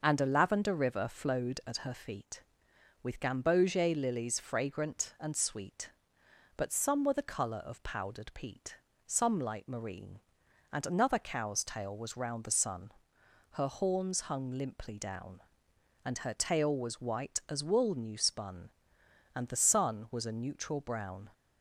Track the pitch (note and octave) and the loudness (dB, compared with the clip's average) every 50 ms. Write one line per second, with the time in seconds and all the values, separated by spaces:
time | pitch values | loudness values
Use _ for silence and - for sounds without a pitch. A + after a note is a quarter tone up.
0 | - D3+ D3 C#3 C#3 C3+ C3+ D3 F3 - G#3+ G3+ G3+ G#3 F#3+ D#3 C#3 B2 - G2 | 6 4 4 6 4 4 6 6 6 6 4 2 2 0 2 2 2 2 2 0
1 | G2+ A#2+ - - - C#3+ C3 B2+ B2 A#2+ C3 - - - A#2+ - - C3 B2 - | -2 -2 -4 -2 0 0 2 2 0 -2 -4 -4 -6 -6 -8 -6 -6 -6 -8 -8
2 | - - G#2 G2 - _ - - - _ _ _ _ _ _ _ - - _ _ | -8 -10 -10 -10 -10 _ -16 -16 -16 _ _ _ _ _ _ _ -20 -20 _ _
3 | - B2 B2 - - B2+ C3 C3 B2+ E3 E3+ F3+ F#3 F#3 - F#3+ E3+ E3+ E3 D3+ | -6 -6 -4 -2 -2 0 0 4 4 6 8 8 6 6 6 4 4 4 4 4
4 | C3+ B2+ A#2+ A#2+ A#2 A#2+ A2+ - - - - A#2 C3+ C#3+ - - D3+ D#3 - - | 2 2 0 0 -2 -2 -2 -4 -2 0 0 2 2 0 0 -2 -4 -4 -2 -4
5 | - - - - - D#3 D3+ - - - - G#2+ F#2+ G2+ _ - - - _ _ | -6 -6 -4 -6 -6 -4 -2 0 -2 -2 -2 -6 -10 -10 _ -14 -14 -14 _ _
6 | _ _ _ _ _ _ - - - _ _ - C#3+ - - - - C#4+ C#4+ C#4+ | _ _ _ _ _ _ -20 -20 -20 _ _ -4 -2 0 0 0 2 2 2 4
7 | C#4 C#4+ C#4 D4 C#4 - - - C3 A2+ A2+ G#2 - - A2+ - _ - - G#2+ | 4 4 2 2 -2 -4 -2 0 0 0 0 -4 -6 -8 -12 -10 _ -6 -4 -4
8 | F#2+ G2 A2 - - - - - - A#2 F#2 - _ - - - _ _ _ _ | -4 -4 -6 -8 -12 -12 -10 -10 -10 -10 -10 -12 _ -16 -16 -16 _ _ _ _
9 | _ - - - A#3+ A#3 A3+ F3 C3 A2 A2 G2+ - - B2+ A#2 A2+ A2 F#2 F#2+ | _ -2 2 4 4 4 4 2 2 0 -2 -4 -6 -6 -6 -4 -4 -4 -6 -8
10 | G2+ G2 F#2+ G2 _ _ _ _ _ _ _ _ _ _ - C#3+ - - F3 F#3 | -10 -14 -16 -18 _ _ _ _ _ _ _ _ _ _ -4 -4 -2 0 4 4
11 | A#3 C4+ - - _ - - B2+ A2 G#2 G2+ - - - - A2+ G2+ G2 G2+ G#2+ | 4 4 4 -2 _ -4 -4 -2 -2 -2 -2 -4 -4 -4 -6 -4 -4 -4 -4 -6
12 | A#2 A2+ - A#2+ B2+ A#2+ A#2 A2+ A2+ A2 - - - A2+ F#2 F2+ F#2 G#2 - - | -8 -8 -6 -4 -4 -4 -4 -6 -2 0 2 2 2 0 -2 -8 -10 -14 -18 -20
13 | _ _ _ _ _ _ - - _ _ - - C#3 C#3 - - G3 F#3+ F#3 F#3+ | _ _ _ _ _ _ -20 -20 _ _ -2 -2 -2 -2 0 0 0 2 2 2
14 | F#3 F#3 F3+ - - - D3+ C3+ C3+ B2+ B2+ C3 C#3 C3 - - - - G#2+ G#2 | 0 0 -2 -2 -2 -2 -4 -2 -2 -4 -2 -4 -4 -4 -6 -10 -10 -10 -8 -8
15 | - G2+ F#2+ F#2 F2 F2+ F#2 F2 - _ _ _ _ _ _ _ _ _ _ _ | -6 -6 -6 -8 -10 -12 -14 -16 -20 _ _ _ _ _ _ _ _ _ _ _
16 | _ C3 B2 - - B2+ A2 - - - F3 D#3 D3+ D3 D3 C3 B2 A#2+ A2+ - | _ -6 -6 -4 -4 -6 -4 -4 0 2 4 4 4 4 2 0 -2 -4 -6 -4
17 | B2+ A#2+ A2 A#2 C#3 - _ - _ - D3+ C#3 C#3+ D#3 G3 A#3+ B3+ A3 F3+ B2+ | -4 -2 -2 -2 -4 -6 _ -8 _ -4 -6 -4 0 4 4 4 6 4 2 0
18 | A2+ A2 G#2+ G#2 - - - - G#2 G2 F#2 F2 F#2 G#2 _ _ _ _ _ _ | -2 -4 -2 2 0 0 2 0 -8 -6 -8 -10 -12 -16 _ _ _ _ _ _
19 | _ _ - _ _ _ _ C3 B2 - B2+ - - - - G#3+ F#3 B2+ A2 G#2 | _ _ -20 _ _ _ _ -6 -4 -2 0 4 6 6 6 6 4 2 0 -4
20 | G#2+ A2 - A#2+ A2+ A#2 A2 A2+ A#2+ C#3 C#3+ - - - D#3 C#3+ C#3+ - A#2+ A2 | -8 -6 -6 -4 -4 -4 -4 -4 -4 -4 -6 -6 -6 -4 -4 -4 -2 -4 -4 -4
21 | G#2 F#2+ F#2 F#2+ G#2+ G#2+ - _ _ _ _ _ | -4 -6 -8 -10 -12 -16 -20 _ _ _ _ _